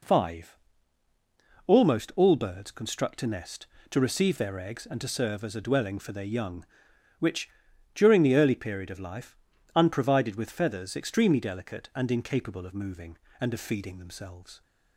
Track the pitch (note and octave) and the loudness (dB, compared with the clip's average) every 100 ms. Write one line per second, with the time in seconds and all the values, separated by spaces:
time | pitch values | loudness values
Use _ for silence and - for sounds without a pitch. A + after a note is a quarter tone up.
0 | - F3+ E2+ E2 - _ _ _ _ _ | 4 2 2 -8 -16 _ _ _ _ _
1 | _ _ _ _ _ _ - A3 G3 A2 | _ _ _ _ _ _ 4 6 6 2
2 | - - F#3+ C#3+ G#2 F#2 G2 - A2 - | -4 2 4 4 0 -8 -16 -12 -10 -4
3 | C3 - B2 G2 - - - - _ C#3+ | -6 -4 -6 -6 -10 -18 -20 -20 _ 0
4 | B2+ - F#3+ - G2+ F#2+ F#2 A#2+ - B2 | 0 2 0 0 -4 -6 -10 -12 -10 -8
5 | C3+ - A#2 G#2 G#2+ G#2+ G#2+ C3+ G2+ G2 | -8 -4 -4 -4 -8 -8 0 0 0 -6
6 | - G2+ G2 A#2 G2+ F2 - _ _ _ | -8 -10 -6 -4 -6 -10 -16 _ _ _
7 | _ _ E3 - - _ _ _ _ - | _ _ -2 -2 -12 _ _ _ _ 4
8 | G#3 G#3 C#3+ C3 D3 A#2+ A2+ G2 F#2 G2 | 6 8 6 6 4 2 -4 -8 -10 -12
9 | F2+ G#2 - _ _ _ _ E3 E3 D3 | -12 -12 -14 _ _ _ _ 4 4 4
10 | B2+ C3+ A2+ G2+ A2 - E3+ G2 F#2+ - | 4 2 2 -4 -8 -4 -4 -4 -8 -10
11 | - - A3 C3 G#2 F#2 - G#2+ - C3+ | -4 2 4 4 0 -8 -10 -14 -10 -6
12 | B2+ A#2+ A#2 C3 A2 F#2+ F2+ G2 G2+ F2 | -2 -2 -2 -4 -4 -10 -10 -8 -8 -10
13 | E2 D#2+ _ _ B2 A#2 - G#2 F#2+ F#2 | -14 -18 _ _ -6 -6 -6 -6 -6 -14
14 | F2 - F#2+ F2+ F2+ - _ _ _ | -16 -16 -16 -16 -20 -20 _ _ _